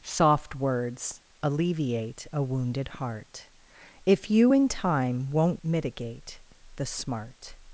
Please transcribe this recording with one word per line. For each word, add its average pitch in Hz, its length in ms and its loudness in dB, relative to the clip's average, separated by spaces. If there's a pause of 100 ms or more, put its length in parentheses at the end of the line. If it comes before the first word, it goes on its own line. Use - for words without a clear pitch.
Soft - 520 2
words 123 640 -4 (220)
alleviate 143 880 -2
a 151 80 -2
wounded 131 460 -2 (120)
heart, 117 480 -10 (580)
If 190 260 4
you 233 220 6
in 277 160 6
time 131 640 0
won't 156 340 2
mitigate 131 760 -4 (380)
the 139 80 -4
smart. - 720 -10 (180)